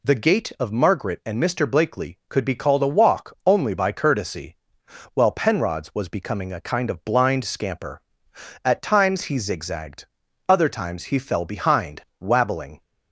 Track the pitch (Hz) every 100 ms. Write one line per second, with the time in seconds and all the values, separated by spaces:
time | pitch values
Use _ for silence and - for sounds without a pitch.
0 | - 131 156 214 - - 117 110 160 175
1 | 101 85 - 110 170 - 143 139 165 -
2 | 78 - _ 139 120 127 143 143 139 156
3 | 214 92 - - - 202 127 90 95 -
4 | 156 107 90 85 71 _ _ _ _ -
5 | - - 113 - 214 208 104 80 76 104
6 | 90 98 - 107 92 90 - 120 120 90
7 | - 117 127 135 120 - 98 87 73 -
8 | _ _ _ - - - 127 123 - 208
9 | 190 190 - 139 101 87 82 82 78 -
10 | - _ _ _ - 185 156 - 87 87
11 | - 135 131 90 85 104 165 139 80 73
12 | _ _ 95 120 - 85 69 76 _ _
13 | _